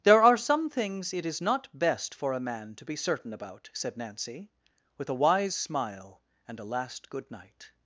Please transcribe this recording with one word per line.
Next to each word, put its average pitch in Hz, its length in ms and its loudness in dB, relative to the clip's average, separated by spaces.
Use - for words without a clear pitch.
"There 214 200 10
are 240 140 8
some 302 320 0
things 196 440 -4
it 175 120 -4
is - 160 -4
not 233 320 -2
best 143 420 0
for 135 180 -2
a 131 60 -2
man 110 360 -6
to 127 100 -18
be 151 100 -6
certain 147 380 -4
about," 101 400 -14
said 113 240 -8
Nancy, 120 520 -10
with 139 120 -8
a 139 40 -2
wise 175 420 2
smile 101 680 -6
and 117 120 -10
a 110 40 -12
last 123 460 -8
good 135 200 -8
night. 101 420 -18